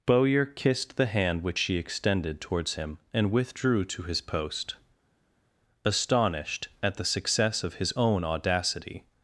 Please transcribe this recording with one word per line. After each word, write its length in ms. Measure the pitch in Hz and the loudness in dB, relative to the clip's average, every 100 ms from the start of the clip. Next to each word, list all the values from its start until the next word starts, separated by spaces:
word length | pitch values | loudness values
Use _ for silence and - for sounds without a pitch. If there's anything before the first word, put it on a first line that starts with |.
| - | 4
Bowyer 400 | 123 135 139 139 | 4 6 2 0
kissed 500 | - 139 127 - - | 2 2 2 -2 0
the 80 | |
hand 380 | 127 104 90 85 | 2 4 2 2
which 160 | 87 - | 0 -2
she 180 | - | 0
extended 640 | 90 80 - 104 95 80 76 | -2 -2 -2 0 2 0 -6
towards 340 | - 87 82 | -2 -2 -2
him, 260 | - 78 78 _ | -6 -6 -8 _
and 180 | 113 104 | 0 2
withdrew 540 | 113 123 - 131 113 90 | 2 -2 -2 2 2 0
to 160 | - | -6
his 180 | 87 82 | -4 -6
post, 560 | - 80 76 - - - _ _ _ _ _ _ _ _ _ _ | -2 -4 -4 -6 -10 -12 _ _ _ _ _ _ _ _ _ _
astonished 840 | 107 101 - 123 107 78 76 - - _ | -2 0 2 4 4 0 -6 -8 -10 _
at 140 | 101 | -4
the 100 | - | -2
success 600 | 90 101 - - 110 - | -4 -2 -2 2 2 0
of 100 | 87 | -6
his 180 | - 90 - | -4 -4 2
own 280 | 117 101 | 2 2
audacity. 800 | 82 80 92 90 - - - 92 _ _ | 0 0 2 0 0 -6 -10 -14 _ _